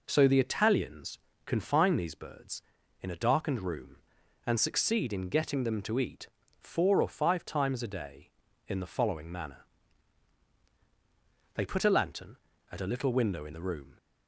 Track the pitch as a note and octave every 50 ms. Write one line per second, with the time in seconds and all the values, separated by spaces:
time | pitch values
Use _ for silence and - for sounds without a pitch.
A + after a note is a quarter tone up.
0 | _ - - D3 C#3 C3+ C3+ C3+ B2+ - - - G#3 A3+ G#3 A#2 - - D2+ D2+
1 | - - - - _ _ _ _ _ - - A2 - - - D3+ F3 G3 F3 A2
2 | F2 D#2+ D2+ _ D#2 D2 - - - - - - _ _ _ _ _ _ _ _
3 | - F#2 F2 - - A2+ C3+ D#3 - D#3+ C3+ A2 F#2 F2+ E2 C#2 B1+ C2 C2+ -
4 | _ _ _ _ _ _ _ _ _ - A#2+ A#2 - D#3 - - - - A#3 A#3
5 | D#3 A2 G#2 F#2+ F#2 F#2 A2 D#3 D3+ - - C#3 B2 A#2 A2 G#2 G2+ - A2 C3
6 | B2+ D2+ C#2+ _ - - _ _ _ _ _ _ - - - - F3 G3 G3+ F3
7 | A#2+ - - - D3 E3 F#3 E3+ - - - D3+ C#3 C3+ C3+ A#2+ A#2+ G#2 G2+ F2
8 | D2 C#2+ C#2 C#2+ - _ _ _ _ _ _ _ _ - G2 F#2+ F#2 - - -
9 | B2 G#2+ F2 D#2 D#2 E2 F2 F2 D#2+ D2 C2+ - - _ _ _ _ _ _ _
10 | _ _ _ _ _ _ _ _ _ _ _ _ _ _ _ _ _ _ _ _
11 | _ _ _ _ _ _ _ _ _ _ _ - G#2 - - F#3 - G#3 G3 C#3
12 | F#2+ - - - - F2+ A#2+ _ _ _ _ _ _ _ - - F#2+ F#2 A#2 -
13 | - C3+ A#2+ B2+ A#2 G#2+ F2+ E2 D2+ D2+ D#2+ E2 F2 F#2 E2+ D2+ C2+ C2+ C#2 _
14 | _ _ _ _ _